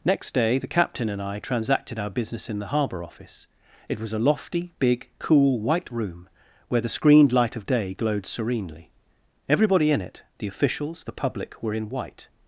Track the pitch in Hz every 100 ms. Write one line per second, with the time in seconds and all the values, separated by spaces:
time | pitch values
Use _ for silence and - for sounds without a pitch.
0 | 170 - - 131 113 131 139 175 - -
1 | 110 101 98 104 - 120 110 135 - 110
2 | 104 101 110 113 - 104 101 147 135 90
3 | 85 - 95 - - _ _ _ - 139
4 | 110 110 123 147 - 170 175 _ 123 123
5 | - _ - 151 139 123 110 175 - 117
6 | 104 85 87 _ _ _ _ 123 110 -
7 | 147 151 143 123 120 113 98 123 95 95
8 | 110 104 101 - 113 120 90 78 - _
9 | _ _ _ _ - 151 208 190 151 135
10 | 90 - _ _ 101 - 139 - 151 170
11 | - - 107 - 104 - 110 110 107 127
12 | 85 - - _